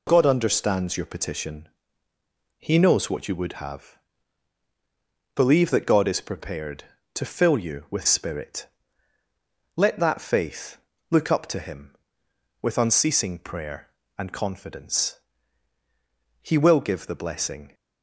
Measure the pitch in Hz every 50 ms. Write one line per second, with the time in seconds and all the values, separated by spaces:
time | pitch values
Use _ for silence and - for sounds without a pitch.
0 | _ - 170 175 156 143 131 127 117 107 - - - 107 98 95 92 87 - -
1 | 82 - - 87 - - 76 - - 80 76 78 80 _ _ _ _ _ _ _
2 | _ _ _ _ _ _ _ _ _ _ _ _ - - 160 165 180 185 139 101
3 | - - 95 - - - 95 82 90 82 - - 73 71 71 69 - - _ _
4 | _ _ _ _ _ _ _ _ _ _ _ _ _ _ _ _ _ _ _ _
5 | _ _ _ _ _ _ _ - 131 127 143 175 175 - - 113 - - 110 104
6 | 98 98 90 - - - 98 80 - - 92 80 78 76 73 - - _ _ _
7 | _ _ _ - 135 - - - 180 170 151 113 87 82 73 71 73 _ - 98
8 | - - - - - 85 76 73 - _ - - - _ _ _ _ _ _ _
9 | _ _ _ _ _ _ _ _ _ _ _ _ _ _ _ - 190 214 - -
10 | 170 160 - - - - - 104 85 76 - - - - - _ _ _ _ _
11 | _ _ 165 160 156 - 160 - - - - 95 80 90 76 71 71 69 _ _
12 | _ _ _ _ _ _ _ _ _ _ _ _ - 117 - 131 117 113 - -
13 | - 156 147 - - 95 87 85 _ - - 87 78 76 73 69 - _ _ _
14 | _ _ _ - 95 90 - - 107 98 92 - - - - 71 69 67 - -
15 | - - - _ _ _ _ _ _ _ _ _ _ _ _ _ _ _ _ _
16 | _ _ _ _ _ _ _ _ _ - 160 151 147 170 165 143 - - 95 87
17 | - - 85 - 87 82 78 - - - 69 71 73 - _ _ _ _ _ _